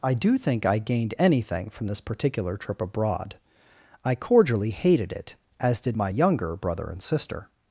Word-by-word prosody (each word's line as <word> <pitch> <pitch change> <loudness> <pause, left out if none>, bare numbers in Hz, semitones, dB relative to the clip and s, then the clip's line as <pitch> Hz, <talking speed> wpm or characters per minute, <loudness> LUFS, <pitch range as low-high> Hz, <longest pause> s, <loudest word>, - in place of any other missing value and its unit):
I 130 0 +2
do 210 - +3
think 135 - -1
I 100 +3 +3
gained 115 0 -2
anything 135 - +2
from 110 0 -8
this 100 0 -4
particular 110 -4 -3
trip 100 0 -7
abroad. 110 +4 -3 0.7
I 130 0 +1
cordially 115 - +4
hated 170 - +3
it, - - -10 0.2
as 125 -3 +1
did 120 -3 -3
my 100 -3 -1
younger 110 - +2
brother 85 -1 -4
and 90 +2 -8
sister. 155 +8 -3
115 Hz, 170 wpm, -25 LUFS, 100-135 Hz, 0.7 s, cordially